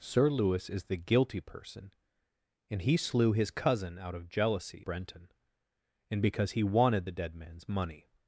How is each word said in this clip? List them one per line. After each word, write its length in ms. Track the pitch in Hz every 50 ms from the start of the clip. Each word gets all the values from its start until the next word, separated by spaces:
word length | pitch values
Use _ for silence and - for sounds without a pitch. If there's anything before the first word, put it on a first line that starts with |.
| -
Sir 280 | - - 123 135 151
Lewis 360 | 143 127 107 95 92 92 -
is 180 | - 92 98 -
the 120 | _ 95
guilty 420 | 87 87 - 113 123 131 - - 92
person, 540 | - - - - - - - - 98 98 _ _ _ _ _ _ _ _ _ _ _ _ _ _ _ _
and 100 | 110 95
he 160 | 85 123 160
slew 360 | 170 - - - 120 117 113 104
his 180 | 110 107 -
cousin 480 | - - - 147 127 104 92 87 85 92
out 160 | 95 90 87
of 140 | 87 87 85
jealousy 540 | - 104 104 113 107 - - - - -
Brenton, 480 | - - 85 90 92 - - 90 87 _ _ _ _ _ _ _ _ _ _ _ _ _ _ _ _ _
and 100 | 107 104
because 320 | 101 107 - - 104 -
he 120 | - 117 107
wanted 420 | 98 98 113 123 127 113 98 87
the 80 | 92
dead 240 | 87 90 85 82 80
man's 320 | 82 80 82 82 85 -
money." 400 | - 101 98 90 85 78 76 _ _ _ _ _